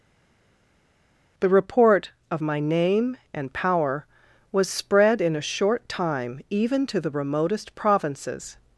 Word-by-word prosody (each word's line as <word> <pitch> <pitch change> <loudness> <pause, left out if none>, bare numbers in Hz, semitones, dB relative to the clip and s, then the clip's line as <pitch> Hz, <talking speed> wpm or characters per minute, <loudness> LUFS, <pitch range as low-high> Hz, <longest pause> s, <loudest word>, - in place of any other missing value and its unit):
The 190 -1 +2
report 195 0 +5 0.2
of 165 -2 -4
my 150 -1 -2
name 180 +11 +1 0.2
and 135 -4 -7
power 155 -6 -1 0.5
was 195 -2 +1
spread 210 +4 +4
in 170 -2 +1
a 150 -2 -4
short 210 +4 -1
time 135 -8 -4
even 240 +7 0
to 215 -7 -2
the 160 -1 -4
remotest 150 +9 -3
provinces. 160 - -2
180 Hz, 125 wpm, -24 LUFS, 150-205 Hz, 0.5 s, report